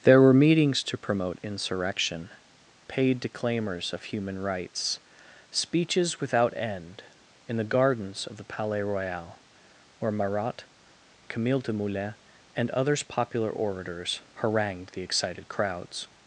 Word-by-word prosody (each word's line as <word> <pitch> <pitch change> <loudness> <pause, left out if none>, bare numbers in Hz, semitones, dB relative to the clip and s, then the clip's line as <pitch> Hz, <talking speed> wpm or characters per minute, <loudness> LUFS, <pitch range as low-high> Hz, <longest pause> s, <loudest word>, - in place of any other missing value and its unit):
There 130 0 +11
were 135 0 +11
meetings 145 -1 +7
to - - -3
promote 90 -4 -2
insurrection, 95 -4 -2 0.6
paid 130 -1 +2
declaimers 110 -8 -3
of 85 - -6
human 95 -3 -6
rights, 95 -2 -2 0.5
speeches 175 +1 +1
without 120 -4 +2
end 95 -6 -6 0.4
in 115 - -3
the 110 - 0
gardens 115 -4 +1
of 110 - -15
the 105 - -14
Palais 105 -1 -3
Royal, 95 -4 -4 0.6
where 110 -2 -1
Marat, 105 0 -2 0.6
Camille 125 +4 0
Desmoulins, 105 -4 -3 0.4
and 120 0 0
others 145 +3 +2
popular 120 -4 -2
orators 95 -5 -4
harangued 105 -5 -1
the 95 - -7
excited 90 - -1
crowds. - - -4
105 Hz, 120 wpm, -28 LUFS, 95-125 Hz, 0.6 s, There